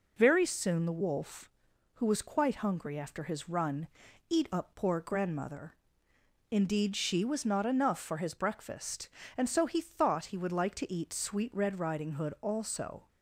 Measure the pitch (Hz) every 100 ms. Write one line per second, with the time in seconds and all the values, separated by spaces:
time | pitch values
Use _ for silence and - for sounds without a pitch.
0 | _ - 233 349 359 - 196 170 170 165
1 | 185 143 160 - - _ _ _ _ -
2 | 220 208 - - 285 - 208 175 151 147
3 | 143 - 151 151 - 175 160 143 160 -
4 | - - _ 330 269 180 - - 190 170
5 | - 196 190 151 131 143 160 _ _ _
6 | _ _ _ _ _ 214 185 208 202 196
7 | - 175 226 294 220 196 214 262 269 170
8 | - 156 165 - 190 220 - - - -
9 | - - - - 254 - 330 339 - -
10 | 294 156 - 185 175 180 190 - - 180
11 | - - - 202 226 196 202 190 165 156
12 | 156 143 151 - 196 220 214 - - -
13 | _ _